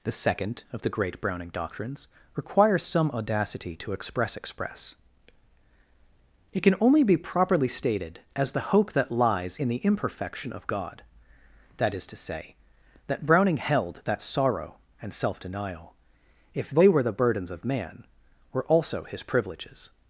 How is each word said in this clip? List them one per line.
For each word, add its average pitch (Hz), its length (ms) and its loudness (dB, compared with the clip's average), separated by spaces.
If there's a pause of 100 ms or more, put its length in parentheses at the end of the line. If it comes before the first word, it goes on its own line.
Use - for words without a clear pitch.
The 113 80 -4
second 101 520 -2 (100)
of 113 80 -8
the 110 80 0
great 95 320 -2
Browning 87 280 -4
doctrines 104 580 -8 (280)
requires 202 480 4
some 160 280 2
audacity 107 680 -4
to - 160 -6
express - 420 -4
express. - 600 -10 (1600)
It 185 120 -4
can 190 160 8
only 269 240 6
be 196 140 6
properly 175 500 2
stated 95 540 -4 (140)
as 135 180 0
the - 160 -4
hope 208 240 4
that - 180 0
lies 110 460 0
in 135 140 -2
the 120 140 -2
imperfection 131 680 -2
of - 160 -12
God, 98 340 -6 (760)
that 104 180 0
is 90 120 -6
to - 80 -12
say, - 380 -10 (540)
that 143 180 -4
Browning 170 300 4
held 117 480 -2
that 107 180 -2
sorrow 98 560 -2 (220)
and 107 140 -10
self - 260 -2
denial, 92 540 -10 (580)
if - 180 -6
they 170 180 8
were 156 140 6
the 117 100 0
burdens 101 380 0
of 87 140 -10
man, 113 400 -4 (480)
were 131 140 -2
also 156 380 2
his - 180 -10
privileges. - 680 -4 (200)